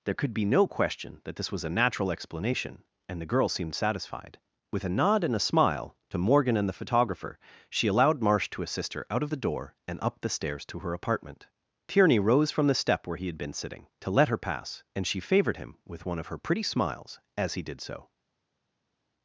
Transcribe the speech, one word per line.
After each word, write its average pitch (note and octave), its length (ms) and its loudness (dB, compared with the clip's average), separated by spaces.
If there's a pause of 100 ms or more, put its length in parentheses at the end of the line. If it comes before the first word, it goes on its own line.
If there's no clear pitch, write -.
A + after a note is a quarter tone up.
There G2+ 100 0
could C3 180 -2
be G#2+ 120 0
no D3 200 4
question - 600 -2
that - 100 -8
this - 160 -6
was F2+ 120 -4
a E2 60 -4
natural G#2 420 0
explanation, - 720 -4 (240)
and F2 140 -6
the E2 100 -6
girl A#2+ 160 2
seemed E2 280 -4
satisfied. - 640 -4 (320)
With G2 120 -2
a F#2+ 60 0
nod F3+ 340 2
and C3 120 0
a - 140 0
smile D2+ 460 2 (140)
to - 80 -4
Morgan A#2+ 400 4
and G2+ 100 2
the F#2 120 -4
photographer, A2+ 580 0 (320)
she - 180 0
allowed B2+ 340 4
Marsh G#2 300 4
to F2+ 120 -6
assist - 300 -6
her C#2+ 180 -6
out A#2+ 100 0
of D3 100 -4
the D3+ 60 -2
door D2 400 -4 (120)
and F2 140 -8
up - 200 -2
the A2+ 80 -2
stairs D2 360 -4
to - 140 -12
her E2+ 140 -4
apartment. F2+ 540 -4 (400)
Tierney E3 320 6
rose C3 320 4
from D3 160 2
the C3+ 60 4
step - 340 0
where E2 100 -6
he F#2 80 -6
had E2 120 -4
been D2 160 -8
sitting, - 340 -12 (120)
to F#2+ 120 -4
let C3+ 160 4
her A#2 100 0
pass, - 460 -8 (120)
and F#2+ 120 -2
she F#2+ 120 -4
favored F3+ 380 2
him B1 180 -14 (100)
with - 200 -12
one E2+ 140 -2
of - 80 -8
her D#2+ 100 -12
pretty G3+ 240 -4
smiles - 580 -4 (160)
as F#2+ 200 -2
he F2 80 -6
did C#2+ 180 -10
so. - 280 -12 (1160)